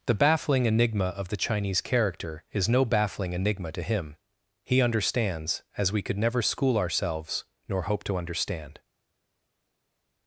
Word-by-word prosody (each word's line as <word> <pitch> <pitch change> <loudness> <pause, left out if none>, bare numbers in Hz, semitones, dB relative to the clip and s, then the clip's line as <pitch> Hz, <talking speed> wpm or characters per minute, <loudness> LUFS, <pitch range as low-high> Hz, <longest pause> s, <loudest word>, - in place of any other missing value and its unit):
The 120 - +4
baffling 145 -1 +4
enigma 110 -5 +2
of 100 -1 -5
the 105 - -3
Chinese 100 -4 0
character 90 -9 -1
is 100 -2 +1
no 125 +3 +4
baffling 105 -5 0
enigma 95 -2 -1
to 90 - -5
him. 90 -6 -3 0.5
He 130 +1 +3
understands 105 -8 +1 0.2
as 100 -2 +2
we 105 -1 0
could 100 - -3
never 115 +3 +1
school 130 +3 +2
ourselves 85 -5 -1 0.2
nor 95 -1 -1
hope 105 +3 -2
to 100 - -1
understand. 85 -3 -4
100 Hz, 145 wpm, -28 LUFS, 90-115 Hz, 0.5 s, The